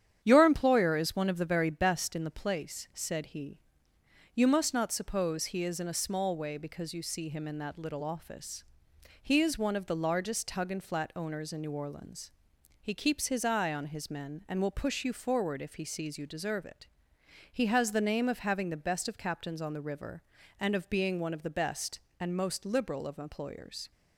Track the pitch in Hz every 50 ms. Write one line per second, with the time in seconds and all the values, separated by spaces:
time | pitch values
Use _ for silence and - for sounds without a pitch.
0 | _ _ _ _ _ 214 247 294 320 330 285 - - 262 262 240 185 165 160 151
1 | 165 - - 190 190 190 180 170 175 165 180 170 165 160 156 - 185 185 175 160
2 | - - - 165 160 156 - - - 208 196 156 143 147 - - - - _ -
3 | - - 170 156 151 - - 156 139 147 - - _ _ _ _ _ _ _ _
4 | _ _ _ - - _ _ - 247 254 277 320 - - - 247 220 - - -
5 | 202 - - 196 185 165 160 160 - - - 180 175 175 175 160 175 175 165 -
6 | - - 196 185 196 190 175 156 151 151 147 147 156 156 - - 170 156 - 170
7 | 160 - - 175 160 160 143 160 156 151 147 151 147 147 143 - 160 160 156 143
8 | 147 151 165 160 - - - - - - - - - - - - _ _ - -
9 | - - - - - - 277 294 320 330 277 220 214 208 208 202 190 - 170 160
10 | 160 160 170 180 185 208 226 - - - - 190 180 180 190 190 - - 175 160
11 | 156 - - 175 165 156 156 151 156 156 170 151 156 151 147 147 143 143 143 147
12 | - - - - - - - _ _ _ _ _ _ - - _ - - 202 -
13 | - 294 294 - - - 269 233 - 233 226 214 185 160 151 147 143 143 156 151
14 | 147 - 151 143 143 139 147 160 - - 185 190 190 196 - - - 277 - -
15 | - 254 226 - - 247 254 254 202 160 143 135 147 151 - - 160 - - -
16 | 156 151 147 - 147 147 - 156 175 208 214 196 - - - _ - - _ _
17 | _ _ _ _ _ - - - - - - - 247 202 226 254 240 214 208 220
18 | 208 208 214 226 240 247 233 - - 208 196 190 196 175 160 151 - 180 180 180
19 | - 233 214 - - 185 165 - - 170 165 160 160 151 151 151 143 151 143 143
20 | - - - 165 _ _ _ - - - - - 202 202 208 190 175 _ 208 196
21 | 190 190 185 175 165 165 165 156 156 165 151 175 165 139 131 - - - - -
22 | _ _ _ _ 175 175 175 185 190 185 175 - - 196 220 269 220 - 147 135
23 | - 147 143 - 143 151 - - 143 139 - - - - - - - - _ _
24 | _ _ _